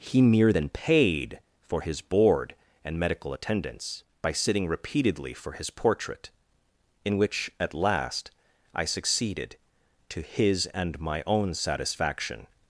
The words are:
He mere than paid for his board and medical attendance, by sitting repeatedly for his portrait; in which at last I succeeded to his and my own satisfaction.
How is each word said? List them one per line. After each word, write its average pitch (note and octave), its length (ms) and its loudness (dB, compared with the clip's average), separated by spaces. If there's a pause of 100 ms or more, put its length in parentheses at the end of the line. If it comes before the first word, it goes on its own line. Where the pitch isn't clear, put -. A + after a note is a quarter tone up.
He - 160 2
mere A2+ 320 8
than D#2+ 200 2
paid G2 720 2 (260)
for E2 160 -4
his D#2 200 -6
board F#2+ 520 4 (320)
and E2 140 -4
medical E2 340 -2
attendance, C#2 720 -6 (180)
by E2 120 -2
sitting G2+ 340 -2
repeatedly E2 640 -2
for D2+ 220 -12
his - 160 -8
portrait; - 600 -2 (760)
in G2+ 100 0
which - 340 0 (120)
at E2+ 120 -2
last E2 560 -2 (440)
I E2+ 100 -2
succeeded E2 720 -4 (540)
to - 100 -8
his G2 540 0
and E2+ 260 -4
my D#2 260 -4
own G2+ 280 0
satisfaction. C#2 960 -4 (220)